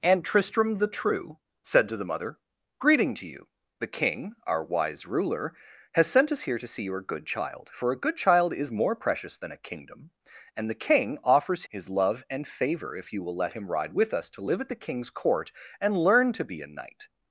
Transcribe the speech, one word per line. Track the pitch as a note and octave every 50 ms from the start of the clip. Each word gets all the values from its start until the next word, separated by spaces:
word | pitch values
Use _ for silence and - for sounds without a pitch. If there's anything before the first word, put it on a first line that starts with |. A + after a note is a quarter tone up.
| -
And | F3 F#3+ F#3 D#3+
Tristram | - - G#3 G3 - - A3+ A3 A3 A3 F#3+
the | G#3
True | G#3 - - - - B2+ - F#2 - - _ _ _ _ _
said | - - - C3+ A2 G2+
to | A2+
the | G2+ G2
mother: | F2 D#2+ D#2+ F2 A2+ D#3 _ _ _ _ _ _ _ _ _
"Greeting | - D4 D#4 B3+ G#3 C#3 G2+
to | - F#2+
you! | E2 C2+ C#2+ - _ _ _ _ _ _ _
The | A#2
king, | - - - D#3 G#2 D#2 G2 D3 G#3 A3+ _ _
our | - E2 D#2+ D#2+
wise | D2+ E2+ E2+ D#2 D#2 D2+ D2+ -
ruler, | - G#2 D3+ G3+ E3 G2+ D#2 G#2+ E3 _ - - - - - - _ -
has | E3+ E3
sent | - - B3+ D4 D4
us | D4+ -
here | - - B2
to | A#2 -
see | A#2 - - G#2
your | F#2+ F#2+ F#2+
good | F#2+ - E2+ D2+ D2
child; | - - A2 D#2+ - - - - -
for | - - B2 B2
a | C3+ B2+
good | - D4 E4+
child | - - G3 F3 F3 F3 F3
is | D#3 - D3 C3
more | A#2 G2+ A#2 F3+ A#3
precious | - - A#2+ - - - E2 -
than | - F#2 E2
a | D2+ - -
kingdom. | - - D#2+ C#2 C#2 D2 - C#3 E3 _ _ _ _ - - - - _
And | A2 A2
the | A2 A2 _
king | - - D#4 - A#2 G#2 C#3 - -
offers | B2 C3 C#3+ - - F3+ E3+ - -
his | - G2+ F2+ F#2+
love | F#2+ F#2+ F#2+ F#2+ A2 B2+ C3 _
and | C3+ C#3 D3 -
favor | - - B2+ C#3 E3+ D#3 - C3 D2
if | F#2 F2+ -
you | - G2+
will | F2+ F2 F2
let | F2 F2+ E2+ -
him | A2 G2+ F2+
ride | E2+ D2+ D#2 D#2 F2+
with | F3 A3 A3
us | - F2 - -
to | - -
live | G2 A#2 E3 G#3
at | C4 -
the | B3
king's | - - - C3+ B2 B2 -
court | _ - - D#3 G#2+ D#2+ E2 - _ - - - - -
and | G3 G#3 G#3
learn | F3+ E3 F#3 G#3+ B3 B3+ B3+
to | - - -
be | - F#2 D2+
a | C#2+
knight." | D2 D2 C#2 B1 - _ _ - _ _ _ _ _